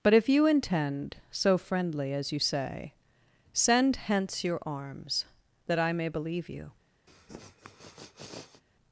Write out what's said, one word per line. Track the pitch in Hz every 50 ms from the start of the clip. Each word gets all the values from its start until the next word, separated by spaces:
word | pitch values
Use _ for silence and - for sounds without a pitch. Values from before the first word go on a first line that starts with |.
| _
But | 208 208
if | 226 220
you | - 269 285 302
intend | 311 302 285 - - 196 160 147 143 139 139 143 - - - _ _
so | - - - 196 185
friendly | 175 - - 190 185 180 175 156 147 139 135 139
as | 143 139 -
you | 151 147
say, | - - - 143 131 127 - - - 143 _ _ _ _ _ _ _ _ _ _ _ _ _
send | - - - 233 247 262 269 254
hence | - - - 208 196 190 185 - - -
your | 175 170 - -
arms, | 156 147 139 139 139 135 - - 139 - - - - _ _ _ _ _ _ _
that | - 170 160
I | 165 165 170
may | 170 165 160
believe | 156 160 151 165 170 180 160
you." | - 139 147 151 147 - _ _ _ _ _ _ _ - _ _ _ - - - - _ _ _ - _ _ - - - - - - _ - 139 - - - - - - _ _ _ _ _ _ _